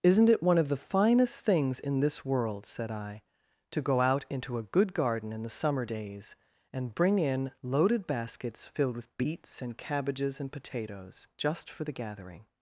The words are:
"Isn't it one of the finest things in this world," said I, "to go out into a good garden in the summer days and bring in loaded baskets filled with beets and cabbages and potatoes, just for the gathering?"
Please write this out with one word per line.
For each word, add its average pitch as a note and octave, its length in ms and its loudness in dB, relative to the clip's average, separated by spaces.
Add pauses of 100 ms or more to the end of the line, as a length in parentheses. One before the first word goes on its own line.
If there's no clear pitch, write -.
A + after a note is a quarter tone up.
"Isn't G3+ 260 8
it A#3 120 6
one F3 160 4
of D3+ 120 2
the C#3 80 0
finest A#3 640 2
things C#3+ 360 2
in C#3 200 0
this D3 240 0
world," A2+ 420 -2
said A2+ 260 -6
I, G#2 300 -8 (500)
"to D3+ 100 -2
go C3 200 2
out C3 280 2
into B2+ 280 -4
a A2+ 60 -4
good F#3 300 2
garden A2+ 400 0
in A2 100 -6
the A2+ 60 -6
summer C#3 360 0
days G#2 520 -8 (360)
and B2+ 220 -6
bring F#3+ 240 4
in C3+ 340 0 (100)
loaded F3 440 2
baskets A#2 600 -6
filled C3 300 -2
with - 220 -12
beets - 440 -6
and A#2+ 160 -8
cabbages C#3 640 -4
and C#3 120 -6
potatoes, G#2 760 -10 (100)
just - 320 -4
for - 140 -10
the D3 100 -6
gathering?" G2+ 540 -10 (160)